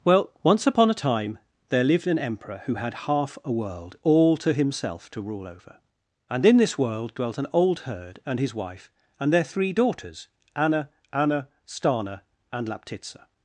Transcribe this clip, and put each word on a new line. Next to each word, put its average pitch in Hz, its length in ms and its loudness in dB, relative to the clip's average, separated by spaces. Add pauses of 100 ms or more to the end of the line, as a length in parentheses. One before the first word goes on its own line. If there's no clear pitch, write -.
Well, 190 280 4 (100)
once 170 240 4
upon 233 240 4
a 220 60 0
time 110 420 -2 (320)
there 127 140 2
lived 160 240 2
an 175 100 0
emperor 107 480 -8
who 123 100 -2
had 117 300 -8
half 143 400 -2
a 131 60 -4
world 95 500 -6
all 160 360 6
to - 140 0
himself 135 600 -4
to 110 100 -10
rule 101 260 -8
over, 90 300 -20 (500)
and 127 160 -2
in 233 140 8
this 226 180 2
world 117 380 -4
dwelt 120 240 -6
an 139 160 -4
old 175 280 2
herd 90 440 -12
and 127 140 -6
his 123 160 -4
wife 92 340 -10 (300)
and 143 120 0
their 170 120 4
three 190 300 -4
daughters, 180 540 -2 (280)
Anna 156 340 0 (220)
Anna, 147 360 0 (180)
Stana, 107 540 -2 (320)
and 120 160 -6
Laptitza. - 640 -12 (140)